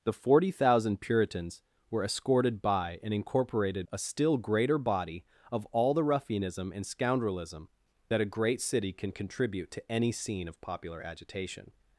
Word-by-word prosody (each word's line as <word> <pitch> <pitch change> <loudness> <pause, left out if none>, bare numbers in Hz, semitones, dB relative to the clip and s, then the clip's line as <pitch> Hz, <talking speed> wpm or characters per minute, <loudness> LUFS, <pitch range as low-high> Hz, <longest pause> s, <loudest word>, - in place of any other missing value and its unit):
The 110 - 0
forty 150 - +6
thousand 120 - +4
Puritans 105 -7 0 0.3
were - - 0
escorted 125 -4 +2
by 90 -5 0
and 110 -1 -3
incorporated 105 -4 0
a 100 - -5
still 150 +6 +2
greater 115 +8 +2
body 90 - -2 0.3
of 105 -3 -3
all 120 +4 +3
the 165 +2 +3
ruffianism 100 - -1
and 100 0 -7
scoundrelism 95 - -2 0.4
that 110 -1 +3
a 100 - -2
great 115 +3 +1
city 95 -4 0
can 95 +2 -7
contribute 100 0 -4
to - - -11
any 115 +1 +2
scene 100 -6 -5
of - - -17
popular 85 -1 -8
agitation. 90 +3 -9
110 Hz, 155 wpm, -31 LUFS, 95-125 Hz, 0.4 s, forty